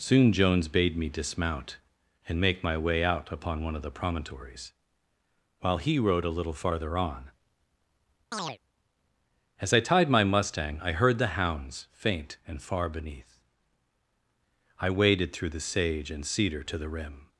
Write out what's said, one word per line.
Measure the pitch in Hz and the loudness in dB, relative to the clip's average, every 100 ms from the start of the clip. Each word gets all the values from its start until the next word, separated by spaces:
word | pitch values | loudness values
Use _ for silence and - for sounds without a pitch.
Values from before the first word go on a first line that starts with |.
Soon | - 131 123 | 6 6 6
Jones | 92 95 90 80 | 6 4 4 2
bade | 92 87 82 | 2 2 0
me | 78 | -4
dismount | 78 73 - 82 73 67 - _ _ _ _ - | -4 -6 -4 -2 -4 -10 -18 _ _ _ _ -6
and | 85 | 0
make | 95 92 | 0 0
my | 87 | -2
way | 80 82 82 | -2 0 2
out | 87 85 - | 2 0 -4
upon | 76 87 78 | -8 -6 -4
one | 80 | -4
of | 78 | -6
the | 73 | -8
promontories, | - 90 82 71 65 - - - _ _ _ _ _ _ _ _ _ | -6 -4 -4 -8 -14 -16 -16 -18 _ _ _ _ _ _ _ _ _
while | 92 90 | -2 -2
he | 147 151 | 0 0
rode | 107 87 | 2 0
a | 85 | 0
little | 82 82 | -4 -6
farther | 76 92 85 80 87 | -4 -4 -2 -4 -2
on. | 87 67 64 _ _ _ _ _ _ _ _ _ _ 220 165 113 _ _ _ _ _ _ _ _ _ _ | -4 -6 -16 _ _ _ _ _ _ _ _ _ _ -6 -6 -8 _ _ _ _ _ _ _ _ _ _
As | 98 | 2
I | 117 | 4
tied | - 180 160 | 6 4 6
my | 120 | 4
mustang | 101 101 98 - 76 78 | 6 4 2 -4 -6 -4
I | 87 | -4
heard | 82 127 117 | 2 2 4
the | 127 | -2
hounds, | 95 90 76 67 - - | 0 -2 -2 -8 -14 -18
faint | _ 113 85 73 - - | _ -2 -2 -8 -16 -12
and | 76 | -12
far | - 92 85 | -6 -2 -2
beneath. | 80 76 71 - _ _ _ _ _ _ _ _ _ _ _ _ _ _ - | -4 -10 -12 -20 _ _ _ _ _ _ _ _ _ _ _ _ _ _ -4
I | 92 | 0
waded | 95 104 98 85 | 6 6 6 2
through | - 90 | -2 -6
the | 78 | -4
sage | - 98 85 78 76 | -4 0 0 -2 -6
and | 73 | -8
cedar | 73 - 98 76 | -6 0 0 0
to | - 80 | -6 -8
the | 78 | -6
rim. | 80 76 71 - | -8 -10 -14 -20